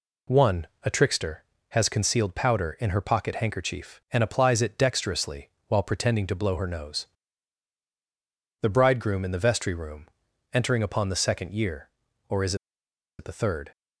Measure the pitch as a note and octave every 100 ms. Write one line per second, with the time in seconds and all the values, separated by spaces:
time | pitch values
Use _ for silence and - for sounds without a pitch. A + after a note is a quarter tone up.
0 | _ _ - C3 B2 F2 D#2 _ G#2+ -
1 | C#3+ - E2+ D#2 _ _ _ A#2 G#2 A2
2 | G2 A#2+ G2+ - C3 A2+ E2+ - A2+ F#2+
3 | - A2 - - A2 F#2+ - E2+ - -
4 | _ B2 G#2+ - C3 A#2 A2+ - C3 -
5 | - E2 - C#2+ - _ _ G#2 - G2+
6 | A#2+ A2 F#2+ F#2 G2+ F2 F#2 E2+ D2 -
7 | - _ _ _ _ _ _ _ _ _
8 | _ _ _ _ _ _ A2 A2+ C3 C3
9 | A2 F#2+ F#2+ F#2 A#2 A2+ - F2 D#2 D2+
10 | D#2+ _ _ _ _ B2+ A#2 B2 G#2 -
11 | F#2+ F#2 - G2+ E2+ G#2 G#2 D2+ - _
12 | _ _ _ G2+ F#2+ F#2+ _ _ _ _
13 | _ - - - A2 D#2 C#2+ _ _ _